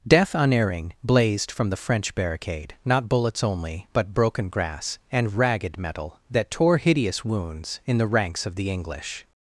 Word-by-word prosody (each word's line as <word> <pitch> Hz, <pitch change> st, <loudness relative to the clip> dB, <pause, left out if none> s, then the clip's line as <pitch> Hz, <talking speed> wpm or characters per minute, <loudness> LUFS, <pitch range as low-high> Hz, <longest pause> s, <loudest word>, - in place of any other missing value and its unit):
Death 175 Hz, +4 st, +7 dB
unerring 110 Hz, -, +2 dB
blazed 115 Hz, -5 st, +3 dB
from 115 Hz, -6 st, -2 dB
the 95 Hz, -, -2 dB
French 110 Hz, 0 st, -2 dB
barricade, 80 Hz, -4 st, -5 dB
not 125 Hz, -3 st, +2 dB
bullets 120 Hz, -2 st, +1 dB
only, 90 Hz, -1 st, -4 dB
but 100 Hz, +2 st, 0 dB
broken 115 Hz, -4 st, +1 dB
grass 85 Hz, -4 st, -4 dB
and 120 Hz, -5 st, +1 dB
ragged 110 Hz, -7 st, +1 dB
metal 85 Hz, -4 st, -8 dB
that -, -, +1 dB
tore 170 Hz, +1 st, +4 dB
hideous 150 Hz, -8 st, +2 dB
wounds 85 Hz, -7 st, -5 dB
in 125 Hz, -2 st, +1 dB
the 115 Hz, -1 st, +2 dB
ranks 105 Hz, -6 st, 0 dB
of 90 Hz, -, -7 dB
the 100 Hz, 0 st, -3 dB
English. 85 Hz, -6 st, -7 dB
105 Hz, 165 wpm, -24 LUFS, 90-120 Hz, -, Death